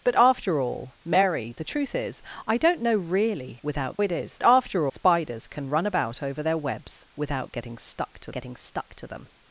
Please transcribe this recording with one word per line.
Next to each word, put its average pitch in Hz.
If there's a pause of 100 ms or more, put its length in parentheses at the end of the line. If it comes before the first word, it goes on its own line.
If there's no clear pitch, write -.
But 240
after 226
all, 123 (100)
Mary, 165
the 160
truth 285
is, 113 (240)
I 226
don't 320
know 233
really 175
without 139
it 196
is 147
after 226
spiders 170
can 139
run 160
about 147
over 139
their 160
webs - (100)
without 143
getting 117
stuck -
to -
getting 123
stuck -
to -
them." 120 (240)